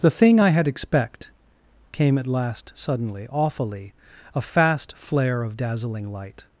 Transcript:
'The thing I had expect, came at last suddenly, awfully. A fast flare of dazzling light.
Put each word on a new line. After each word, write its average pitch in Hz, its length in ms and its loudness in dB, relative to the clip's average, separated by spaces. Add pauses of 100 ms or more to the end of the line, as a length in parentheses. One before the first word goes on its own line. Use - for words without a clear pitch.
'The 170 80 6
thing 226 300 6
I 202 100 6
had 160 180 4
expect, - 640 -2 (600)
came 139 280 2
at 127 100 -4
last 123 460 -6
suddenly, 113 560 -6
awfully. 113 640 -4 (400)
A 127 80 -2
fast 160 520 0
flare 127 480 -2
of 110 140 -8
dazzling 113 560 -6
light. 98 320 -14 (160)